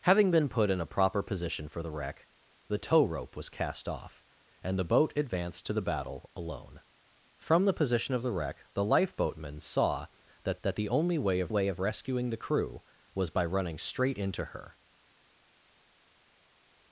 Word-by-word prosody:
Having 190 +1 +7
been 160 -4 +5
put 110 -4 +3
in 95 -2 +1
a 85 - -4
proper 95 +1 +2
position 85 -7 -3
for 85 +1 -6
the 80 -1 -6
wreck 70 -2 -7 0.4
the - - 0
tow - - +6
rope - - -4
was - - -5
cast - - -4
off, - - -9 0.4
and 95 +1 -1
the 95 - +1
boat 155 - +5
advanced 90 -11 -2
to - - 0
the 110 - +1
battle 95 - -4
alone. 85 0 -9 0.6
From 170 +4 +4
the 195 - +5
position 125 -5 +1
of 125 - -1
the 125 - 0
wreck 90 - -4
the 100 - +2
lifeboatmen 75 - +1
saw - - +1 0.4
that - - -1
that - - -1
the 105 0 -1
only 170 +7 +2
way 95 -9 +2
of 90 - -3
way 100 0 +2
of 95 -1 -3
rescuing 125 +5 -1
the 115 -1 -5
crew - - -1 0.3
was 95 -3 0
by 90 +1 +1
running 85 -2 -1
straight 130 -1 +1
into 95 -1 -2
her. - - -14
100 Hz, 175 wpm, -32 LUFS, 85-130 Hz, 0.6 s, Having